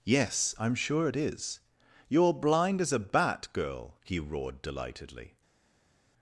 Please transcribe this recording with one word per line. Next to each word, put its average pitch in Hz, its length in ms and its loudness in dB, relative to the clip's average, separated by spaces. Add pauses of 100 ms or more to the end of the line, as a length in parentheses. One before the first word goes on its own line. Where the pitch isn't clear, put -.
"Yes, 120 520 2
I'm 113 160 0
sure 151 340 0
it 127 80 -2
is." - 440 -4 (500)
"You're 170 240 6
blind 160 480 2
as 165 100 0
a 135 60 2
bat, 117 560 0
girl," 67 500 -4
he 90 160 -2
roared 69 440 -6
delightedly. 65 720 -10 (880)